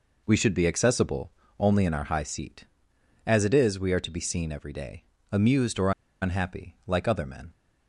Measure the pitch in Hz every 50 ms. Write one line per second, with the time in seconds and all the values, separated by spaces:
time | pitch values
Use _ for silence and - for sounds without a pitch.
0 | _ _ _ _ _ - 110 101 - 117 85 90 85 85 82 - - 120 123 -
1 | 107 - 76 65 67 - _ _ _ _ _ - 101 104 101 101 98 87 80 73
2 | 73 - 80 76 76 - - - 78 - _ - - _ _ _ _ _ _ _
3 | _ _ _ _ _ 110 113 107 101 104 117 147 127 107 95 95 95 92 90 90
4 | - - 80 87 - - - 87 82 78 76 71 - 73 69 73 69 58 50 -
5 | _ _ _ _ _ _ - 101 104 117 135 139 123 110 - - 92 95 95 _
6 | _ _ _ _ 95 92 87 98 92 90 - - - 92 _ _ _ - 90 90
7 | 87 117 113 90 78 67 65 - - 85 - _ _ _ _ _ _